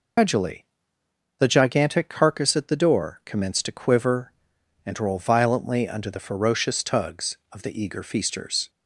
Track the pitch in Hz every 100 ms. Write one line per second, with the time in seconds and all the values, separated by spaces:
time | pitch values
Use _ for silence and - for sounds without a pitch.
0 | _ - 214 110 92 - _ _ _ _
1 | _ _ _ _ 127 147 127 147 147 180
2 | - - 156 - 143 151 - 147 170 117
3 | 78 - - 104 95 - - - - 120
4 | 127 123 123 _ _ _ _ _ - 95
5 | 104 95 104 117 120 120 120 123 113 110
6 | 101 98 - 98 110 117 - - - 123
7 | 85 82 - - _ 98 - 110 101 92
8 | 92 113 - - - - - _